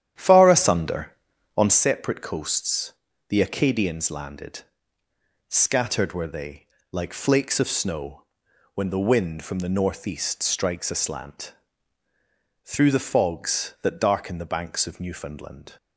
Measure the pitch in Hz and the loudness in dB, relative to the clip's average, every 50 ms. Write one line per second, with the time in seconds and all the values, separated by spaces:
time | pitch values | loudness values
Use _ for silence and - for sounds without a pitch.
0 | _ _ _ - - - 185 185 190 185 175 - - - 90 85 82 - - - | _ _ _ -2 6 8 10 10 10 10 8 6 6 4 2 2 0 -2 -4 -6
1 | 82 - _ _ _ _ _ _ _ _ _ - 104 104 - - - 139 - - | -8 -12 _ _ _ _ _ _ _ _ _ 2 4 4 4 4 4 2 0 0
2 | - - - - - - - 80 78 - - - - - - - - - _ _ | -4 -6 -6 -6 -8 -8 -8 -6 -4 -4 -4 -4 -2 -4 -4 -4 -6 -10 _ _
3 | _ _ _ _ _ _ 104 101 92 - - - 156 135 120 113 101 87 80 82 | _ _ _ _ _ _ 2 2 2 0 0 0 0 0 2 0 -2 -2 -2 -4
4 | 78 - 76 71 71 71 71 73 - - - - - _ _ _ _ _ _ _ | -4 -4 -4 -6 -10 -10 -12 -14 -14 -14 -14 -18 -20 _ _ _ _ _ _ _
5 | _ _ _ _ _ _ _ _ _ _ - - - - - 127 120 113 - - | _ _ _ _ _ _ _ _ _ _ 0 0 0 2 2 0 0 0 0 0
6 | 98 82 - 90 82 78 73 76 71 73 73 - _ _ _ _ _ _ - 90 | 0 0 -2 -6 -6 -6 -6 -10 -10 -10 -12 -18 _ _ _ _ _ _ -6 -6
7 | 87 87 - - - - 135 139 135 - - - 127 - - - - 95 82 78 | -6 -6 -8 -4 0 2 2 2 2 0 -2 0 0 0 -2 -4 -2 -4 -4 -6
8 | 69 71 71 - _ _ _ _ _ _ _ _ _ _ _ - 98 92 92 95 | -8 -10 -14 -18 _ _ _ _ _ _ _ _ _ _ _ -4 -4 -2 0 0
9 | 98 104 127 120 92 85 80 80 - - 98 92 90 90 92 101 95 95 92 - | 2 4 4 4 2 -2 -6 -10 -8 -6 -6 -4 -2 -2 0 0 0 0 -2 -4
10 | - 107 82 - - - - _ - - - - - 90 90 87 - - - - | -8 -8 -6 -4 -6 -6 -4 _ -4 -4 -2 0 -2 -2 -2 -2 -6 -6 -4 -4
11 | - - 78 65 65 71 - - - - - _ _ _ _ _ _ _ _ _ | -4 -4 -6 -10 -10 -14 -14 -16 -16 -16 -16 _ _ _ _ _ _ _ _ _
12 | _ _ _ _ _ _ _ _ _ _ _ _ _ - - - 147 143 135 131 | _ _ _ _ _ _ _ _ _ _ _ _ _ -8 2 4 4 4 4 2
13 | - - - 123 101 87 85 - - - - - - - - _ - - - - | 0 2 2 2 2 2 -2 -6 -4 -4 -4 -4 -4 -8 -12 _ -4 -4 -2 2
14 | - 101 101 95 - - 90 85 85 - 82 82 85 80 - - - 90 85 - | 2 2 2 0 -2 -8 -8 -8 -6 -4 -4 -6 -6 -6 -4 -4 -4 -4 -4 -8
15 | 90 90 85 - - 73 76 71 71 71 69 69 - - - _ _ _ _ | -10 -10 -8 -10 -10 -12 -10 -12 -12 -14 -16 -16 -18 -20 -20 _ _ _ _